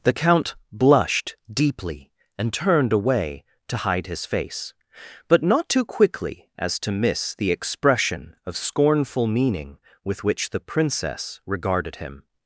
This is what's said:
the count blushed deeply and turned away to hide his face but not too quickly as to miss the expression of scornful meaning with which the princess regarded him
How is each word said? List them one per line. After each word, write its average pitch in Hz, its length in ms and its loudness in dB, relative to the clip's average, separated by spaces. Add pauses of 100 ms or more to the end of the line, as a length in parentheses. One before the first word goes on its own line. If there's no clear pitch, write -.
the 131 100 4
count 170 420 2 (160)
blushed 123 640 4 (160)
deeply 98 580 -2 (260)
and 110 160 -2
turned 151 400 2
away 101 520 0 (240)
to 120 100 -4
hide 92 300 -2
his 87 180 -8
face - 480 -6 (540)
but 170 160 4
not 226 260 2
too 254 160 2
quickly - 640 0 (100)
as - 220 -4
to 104 140 -4
miss 101 420 -2
the 95 160 -2
expression 87 920 -2
of 90 100 -8
scornful 143 720 0
meaning 107 500 -2 (280)
with 98 180 -4
which - 280 -2
the 98 100 -4
princess - 840 -4
regarded 90 480 -2
him 69 320 -12 (180)